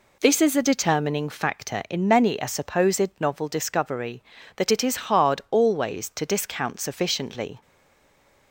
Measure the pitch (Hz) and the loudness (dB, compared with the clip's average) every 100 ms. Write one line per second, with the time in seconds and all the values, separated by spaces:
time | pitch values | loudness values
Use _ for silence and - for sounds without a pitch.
0 | _ _ 269 285 320 277 269 262 175 151 | _ _ 2 4 2 4 2 2 2 2
1 | 151 147 151 - 151 - - 107 - 175 | 0 -2 -4 -4 -4 -4 -8 -8 -6 -2
2 | 190 233 226 - - - - 175 190 190 | 4 4 4 0 -6 -6 -4 2 2 2
3 | 190 _ 151 143 151 156 - 170 147 127 | -2 _ -4 -2 -6 -4 -2 -2 -2 -4
4 | 120 123 _ - - - 185 220 254 - | -6 -10 _ -20 -20 -4 0 2 0 -4
5 | - 202 143 139 - 220 233 175 113 - | 2 4 4 2 0 4 4 2 -2 -6
6 | - - 151 202 - - 123 - - - | -10 -8 -4 -4 -4 -4 -6 -4 -10 -4
7 | 175 - 127 123 98 - _ _ _ _ | -2 -2 -4 -8 -10 -10 _ _ _ _
8 | _ _ _ _ _ | _ _ _ _ _